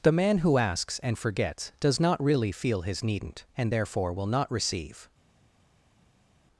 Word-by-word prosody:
The 160 - +8
man 195 +5 +4
who 165 -5 +5
asks 105 -9 0
and 125 -4 -2
forgets 110 -2 -3
does 140 -4 +3
not 170 -3 +3
really 135 -8 +3
feel 95 +3 -2
his 95 +3 -5
needn't, 105 -4 -5
and 120 -4 -1
therefore 100 -5 -1
will 100 +2 -5
not 130 +6 0
receive. 95 - -3
115 Hz, 155 wpm, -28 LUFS, 100-140 Hz, -, The